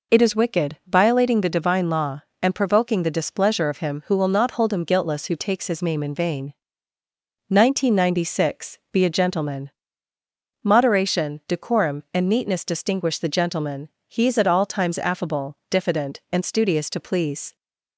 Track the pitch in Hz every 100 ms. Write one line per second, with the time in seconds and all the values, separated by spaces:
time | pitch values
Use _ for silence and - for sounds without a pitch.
0 | _ 233 233 214 226 175 147 151 _ 185
1 | 214 247 247 226 185 170 175 185 175 160
2 | 147 135 _ _ 185 - 190 208 240 202
3 | 165 156 - - 196 220 151 147 156 143
4 | - 196 190 196 240 - 220 190 165 185
5 | 160 147 - 165 - 190 - 165 175 151
6 | 147 147 170 139 139 - _ _ _ _
7 | _ _ _ _ _ 196 240 269 262 202
8 | 180 170 170 - 160 - - - _ 190
9 | 180 160 180 175 147 139 139 _ _ _
10 | _ _ _ _ _ _ 202 220 254 202
11 | 190 - 151 147 - 139 - 233 160 143
12 | - 180 185 233 220 185 - 170 - 190
13 | 165 - 165 180 175 165 151 139 151 _
14 | _ - 240 240 190 180 202 - 180 170
15 | 175 180 160 147 139 - _ 185 - 165
16 | 139 - _ 180 - 220 214 156 147 165
17 | - 185 156 139 - _ _ _ _